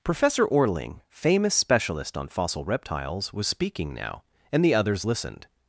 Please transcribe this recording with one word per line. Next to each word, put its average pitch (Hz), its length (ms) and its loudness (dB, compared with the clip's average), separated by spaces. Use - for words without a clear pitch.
Professor 254 420 2
Orling, 95 640 0
famous 180 440 2
specialist - 640 0
on 69 100 -6
fossil 85 380 -4
reptiles, 85 680 -4
was 101 140 -4
speaking 87 460 -4
now, 55 300 -10
and 160 140 4
the 160 80 6
others 101 320 0
listened. - 420 -6